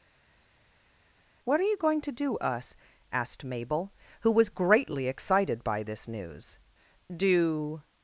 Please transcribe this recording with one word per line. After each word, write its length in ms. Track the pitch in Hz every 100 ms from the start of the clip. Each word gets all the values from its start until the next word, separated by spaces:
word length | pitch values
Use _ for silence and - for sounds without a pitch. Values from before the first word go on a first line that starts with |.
| _ _ _ _ _ _ _ _ _ _ _ _ _ _
What 160 | - 302
are 40 |
you 120 | 392 427
going 240 | 311 311
to 100 | 294
do?" 240 | 240 285 220
us 380 | 131 120 - - - _ _
asked 340 | 123 120 -
Mabel, 480 | 131 123 120 151 196 _ - -
who 100 | 226
was 160 | 220 226
greatly 640 | - 180 220 - 139 131
excited 560 | - - 190 180 117
by 200 | 117 107
this 240 | 104 107 -
news." 520 | 113 85 76 - - _ _ _ _ -
Do 680 | 170 196 180 165 156 151 156 _ _